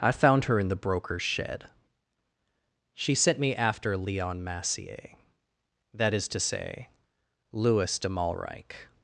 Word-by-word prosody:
I - - +5
found 135 +1 +6
her 115 -4 +3
in 100 - 0
the 95 - -1
Broker's 95 -1 -3
shed. - - -3 1.3
She 140 - 0
sent 165 +4 +5
me 135 -2 +1
after 110 -3 0
Leon 95 -2 -4
Massier, 90 -1 -5 0.8
that 110 -2 +1
is 100 -4 0
to - - -4
say, - - -3 0.6
Louis 110 -4 +2
de - - -3
Malreich. 90 -2 -6
100 Hz, 135 wpm, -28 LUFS, 90-115 Hz, 1.3 s, found